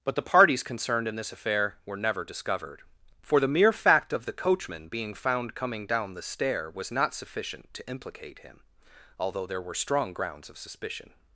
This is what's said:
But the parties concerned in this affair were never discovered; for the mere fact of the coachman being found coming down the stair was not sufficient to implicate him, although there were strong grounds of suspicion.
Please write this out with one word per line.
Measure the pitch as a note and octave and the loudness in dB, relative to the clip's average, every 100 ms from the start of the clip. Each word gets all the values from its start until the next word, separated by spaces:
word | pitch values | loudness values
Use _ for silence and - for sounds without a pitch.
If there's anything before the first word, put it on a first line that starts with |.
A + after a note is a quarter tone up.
But | - | 0
the | C3+ | -2
parties | - F3 F#3+ B2+ | 4 8 8 6
concerned | - A#2+ - A#2 A2+ | -2 -6 -2 0 0
in | |
this | G#2+ A2 | -4 -8
affair | - A2+ G#2 G#2 - | -4 0 2 0 -4
were | - G2+ | -10 -4
never | A2 G2+ | -2 -2
discovered; | F2 F2 - F#2 D2+ D2 - - - - | -6 -8 -2 -2 -4 -14 -20 -20 -20 -20
for | - D3 | 2 4
the | C3+ | 4
mere | D3+ G#3 | 6 4
fact | G#3+ G3 D#3 - | 6 6 6 4
of | B2 | -6
the | A2 | -6
coachman | - F#3 F#3 - E2 D#2+ | -2 2 2 0 -10 -8
being | A2+ A2 | -6 -6
found | G2+ C3+ B2+ A#2+ | -4 -2 0 -2
coming | - B2+ A2+ | -6 -6 -6
down | G#2 A#2 G2+ | -2 -2 -2
the | F2 | -8
stair | - - C3+ G2+ D#2+ | -10 -2 -2 -2 -4
was | F2+ F#2+ | -6 -4
not | B2 D3+ | 0 0
sufficient | - - A#2 - - - | -2 -8 -8 -8 -12 -14
to | - - | -12 -8
implicate | C3 - - D2 - | -8 -8 -10 -14 -14
him, | C2 - - _ - - - - | -18 -20 -20 _ -20 -20 -20 -4
although | F#2+ F#2+ | -2 -2
there | F#2 F#2+ | -4 -6
were | F2+ | -4
strong | E2+ - C#3+ G#2+ | -6 0 0 0
grounds | F2+ F2+ D2 - | -4 -6 -6 -16
of | - | -16
suspicion. | - - - - - - _ | -16 -10 -8 -8 -14 -20 _